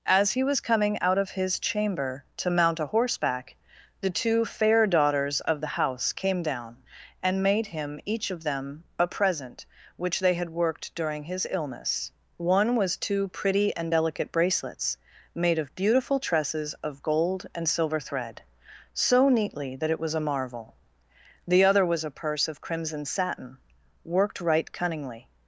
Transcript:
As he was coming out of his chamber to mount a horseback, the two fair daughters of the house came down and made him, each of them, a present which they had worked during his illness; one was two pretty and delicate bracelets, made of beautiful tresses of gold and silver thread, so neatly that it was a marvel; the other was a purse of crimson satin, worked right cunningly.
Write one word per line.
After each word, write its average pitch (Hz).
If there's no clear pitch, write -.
As 196
he 262
was 269
coming 208
out 185
of 196
his 185
chamber 151
to -
mount 170
a 151
horseback, 147
the 190
two 226
fair 220
daughters 147
of 151
the -
house 135
came 190
down 120
and 190
made 208
him, 151
each 214
of 170
them, 143
a 180
present 165
which 175
they 185
had 175
worked 165
during 151
his 185
illness; 135
one 196
was 196
two 196
pretty 196
and 165
delicate 160
bracelets, -
made 170
of 147
beautiful 247
tresses 151
of 143
gold 170
and 170
silver 156
thread, 123
so 262
neatly 196
that 156
it 156
was 156
a 160
marvel; 131
the 185
other 196
was 170
a 151
purse 151
of 156
crimson 160
satin, 139
worked 190
right 170
cunningly. 156